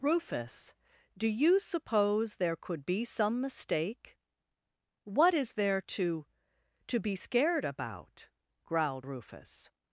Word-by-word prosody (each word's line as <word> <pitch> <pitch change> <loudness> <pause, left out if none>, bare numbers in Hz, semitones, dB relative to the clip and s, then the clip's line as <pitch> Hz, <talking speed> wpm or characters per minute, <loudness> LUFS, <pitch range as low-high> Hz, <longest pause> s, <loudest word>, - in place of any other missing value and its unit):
Rufus, 290 - -1 0.4
do 225 +4 0
you 300 - +5
suppose 220 - +1
there 170 -2 0
could 165 -4 -7
be 185 +7 0
some 235 0 0
mistake?" 230 -6 -3 0.9
"What 305 - +5
is 280 -7 0
there 200 -2 +2
to 170 -6 -2 0.6
to 240 - +1
be 205 -3 -2
scared 285 - +2
about?" 140 - -7 0.3
growled 145 -5 -1
Rufus. 130 -4 -11
210 Hz, 115 wpm, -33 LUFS, 170-265 Hz, 0.9 s, you